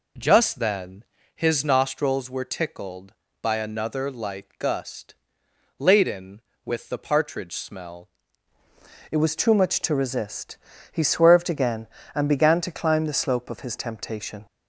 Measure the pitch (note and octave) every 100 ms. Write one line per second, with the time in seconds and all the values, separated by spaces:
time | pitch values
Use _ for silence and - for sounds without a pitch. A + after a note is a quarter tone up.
0 | _ - C3+ G#3 A#3 - A2+ G2 F#2 F#2+
1 | - _ _ _ E3 D3 D3 C3 C3 -
2 | C#3 C3+ C3 C3 C3 - D#3+ - G2 F#2
3 | G2 _ _ _ A2+ A2 A2 G#2+ A2 C3+
4 | C#3 B2+ G#2 G2 - _ C#3 G2+ - -
5 | - _ _ _ _ _ _ _ D3 G#3
6 | C#3+ G2 F#2 G#2 _ _ - A#2+ - B2
7 | - D3+ D3+ - F2+ - - G2+ F2 F2
8 | F2+ _ _ _ _ _ _ _ - -
9 | - D#3 D#3 - - G#3+ F#3 - - C#3
10 | C3 B2 G#2 - - - - - - -
11 | D3+ - E3 F3 E3+ D3 B2+ A2+ A2+ -
12 | - D3 D3 C#3 D#3 E3+ E3+ - D#3+ D#3
13 | D#3 C#3+ - B2 - A#2 B2+ - A#2+ A2
14 | - A2 - G2+ G#2+ _